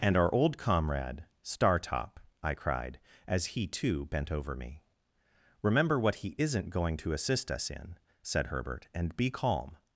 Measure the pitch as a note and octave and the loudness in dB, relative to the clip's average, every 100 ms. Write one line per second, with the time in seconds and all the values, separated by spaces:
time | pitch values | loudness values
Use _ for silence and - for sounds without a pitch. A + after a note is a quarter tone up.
0 | G2+ F#2 F2 A#2+ D#3+ C#3+ - E2+ D#2 C#2 | 4 4 4 4 2 2 2 2 4 0
1 | B1+ C#2 - _ - - G#2+ F2 - B1+ | -4 -8 -14 _ -12 2 4 4 0 -6
2 | - - - _ D#2 C#2+ D#2 B1 B1+ - | -6 -14 -20 _ -4 -2 -2 -2 -4 -12
3 | _ - - F#2 - - F#2+ - C#3 D2+ | _ -20 -2 0 0 -4 -4 -2 0 0
4 | C#2+ D#2 C#2+ D#2 C#2+ B1+ B1 D2 _ _ | -2 -4 -2 -2 -4 -6 -8 -14 _ _
5 | _ _ _ _ _ _ G#2 A#2+ D#3+ C#3+ | _ _ _ _ _ _ 2 4 4 4
6 | A2 - G2 - D3+ A#2+ E2+ F2+ E2+ D#2+ | 2 0 -6 -2 0 0 0 0 0 0
7 | E2 D2+ - C3 - C2 - C#2 - E2+ | -2 -2 0 -2 -2 -4 -4 -8 -12 -16
8 | _ _ - D#2+ B1+ C2+ A#1+ B1 - E2+ | _ _ -4 -2 -2 -4 -6 -8 -8 -4
9 | E2+ - B2+ - C3 D#2 B1+ D2+ _ | -2 0 -2 0 0 0 -4 -16 _